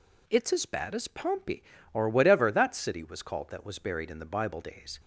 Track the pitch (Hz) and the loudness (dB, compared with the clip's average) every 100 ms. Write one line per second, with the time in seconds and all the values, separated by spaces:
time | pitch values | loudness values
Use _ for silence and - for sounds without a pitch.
0 | _ _ _ 240 - 359 - - - 233 | _ _ _ 0 2 -2 -2 -6 -6 -8
1 | - - 339 392 - - _ - - 117 | -8 -6 -4 -4 -4 -8 _ -20 -8 -2
2 | 110 117 156 202 113 120 262 - - 87 | 2 6 8 8 6 4 0 0 -6 -6
3 | 78 82 - 85 76 87 98 98 104 85 | -10 -14 -8 -8 -8 -12 -12 -10 -6 -6
4 | 80 80 80 101 110 - 78 - - - | -6 -10 -6 -4 -4 -6 -12 -16 -18 -18